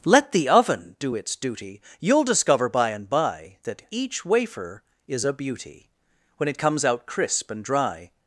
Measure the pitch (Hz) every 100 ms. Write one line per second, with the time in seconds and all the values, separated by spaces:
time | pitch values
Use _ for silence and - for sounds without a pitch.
0 | 160 262 - 190 131 196 226 110 87 -
1 | 135 113 - - 131 110 98 101 - -
2 | 170 294 262 214 - 135 123 127 117 104
3 | 101 143 147 80 80 _ - 104 _ 220
4 | 262 - 170 226 233 - 87 101 _ _
5 | - 131 135 139 135 110 - - _ _
6 | _ _ _ _ 147 135 156 151 139 120
7 | - - 165 - - 107 104 139 123 82
8 | 85 _